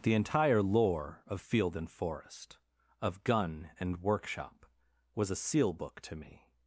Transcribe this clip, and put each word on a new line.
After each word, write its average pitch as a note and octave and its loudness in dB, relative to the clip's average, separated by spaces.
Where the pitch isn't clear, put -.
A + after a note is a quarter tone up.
The A2 4
entire A2+ 4
lore F#2+ 2
of F#2+ -6
field F#2 0
and D#2+ -6
forest, - -8
of G#2 -4
gun E2 0
and F2+ -2
workshop, - -4
was G#2 0
a F2+ -2
seal B2 2
book D#2+ -10
to - -12
me. - -16